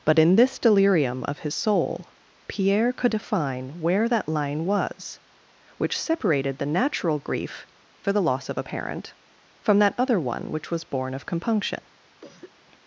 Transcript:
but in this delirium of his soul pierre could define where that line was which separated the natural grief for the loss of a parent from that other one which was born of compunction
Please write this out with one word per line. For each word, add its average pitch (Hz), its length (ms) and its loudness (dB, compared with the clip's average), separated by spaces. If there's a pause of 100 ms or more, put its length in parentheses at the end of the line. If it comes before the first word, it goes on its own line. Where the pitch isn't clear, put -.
but 151 140 4
in 165 180 6
this 247 220 4
delirium 190 680 4
of - 140 -6
his 151 160 -4
soul 190 560 -2 (360)
pierre 208 440 0
could 240 220 0
define 147 720 -4
where 190 280 2
that 220 200 0
line 151 360 -2
was - 540 -2 (580)
which - 220 -2
separated 143 600 0
the 143 80 -2
natural 165 520 0
grief - 480 -6 (340)
for 196 120 -2
the 202 80 2
loss 135 280 0
of 127 80 -4
a 135 60 -4
parent - 540 -8 (460)
from 202 180 4
that 208 200 4
other 247 200 2
one 127 320 -4
which 156 200 -6
was 165 140 -4
born 131 280 -4
of 139 140 -8
compunction 202 540 -2 (1080)